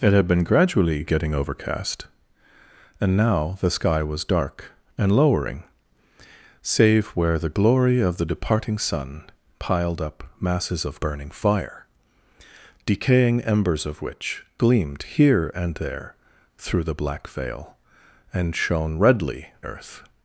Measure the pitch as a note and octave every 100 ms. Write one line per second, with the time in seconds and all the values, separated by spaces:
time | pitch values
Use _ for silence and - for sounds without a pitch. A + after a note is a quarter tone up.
0 | G#2+ G2+ F2+ F2 E2+ A#2 F3+ A2 E2+ D2+
1 | D#2+ D#2 D#2 D2+ C#2+ - - - - -
2 | - _ _ _ _ _ - - - _
3 | F#2+ F#2+ A2+ F2 D#2 F#2+ F2+ - F#2+ D#2+
4 | D#2 D2+ - F2+ C#2 - - _ _ -
5 | G2 G#2+ D3+ F#2 A#1+ B1+ - _ _ _
6 | _ _ - - - _ - - A2 A2
7 | - - E2+ E2 D#2+ G2+ G#2+ B2+ B2+ B2
8 | F#2+ F2 E2 F2+ - A2 - G#2+ - D2+
9 | C2+ D2 - _ _ _ - F2+ F2 E2
10 | D#2 - - _ F2+ F2+ - E2+ D2 -
11 | D2+ D2 C#2+ - G#2 G#2 C#2+ - _ _
12 | _ _ _ _ - - - _ - G#2+
13 | - B2+ A#2+ A#2+ A2+ G#2+ F#2 D#2+ D2+ D2+
14 | C2 - - - - - A#2 B2 D2 C#2+
15 | - - D3 G#2+ D#2 F2+ F2 D#2 D2 C#2+
16 | - _ _ _ _ _ - F2+ E2 D2
17 | D2 D2 - - B1+ A1+ - _ _ _
18 | _ _ _ F#2+ E2+ - - E2 D#2+ D#2
19 | G#2+ A#2 D2+ B1 - _ - - - -
20 | - _